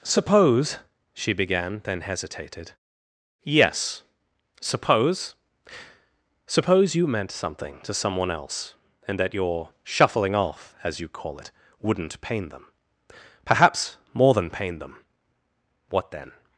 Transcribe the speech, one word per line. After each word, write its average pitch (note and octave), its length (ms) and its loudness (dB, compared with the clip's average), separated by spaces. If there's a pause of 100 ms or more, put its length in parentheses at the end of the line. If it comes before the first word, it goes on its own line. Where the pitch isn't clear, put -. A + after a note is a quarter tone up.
"Suppose" D#3 760 4 (340)
she - 200 -4
began, F#2 500 -2
then F#2 180 -6
hesitated - 720 -10 (720)
"Yes, C#3+ 600 2 (560)
suppose?" - 760 0 (1120)
"Suppose F#3 480 2
you E3+ 120 2
meant G#2+ 240 -4
something D2+ 520 -10
to G#2 100 -8
someone F#2 380 -2
else, - 440 -10 (320)
and G2 120 -6
that F#2 160 -2
your F2 360 -4 (120)
shuffling G#2 520 2
off, F#2+ 500 -2
as E2+ 160 -4
you E2 80 -8
call C#2+ 300 -12
it, - 120 -16 (300)
wouldn't F#2+ 400 -4
pain G2+ 280 -6
them, C2+ 180 -18 (800)
perhaps - 520 2 (160)
more C3 220 6
than F2+ 160 0
pain F2+ 280 -6
them, C#2 240 -14 (840)
what - 220 -2
then?" C2+ 220 -14 (240)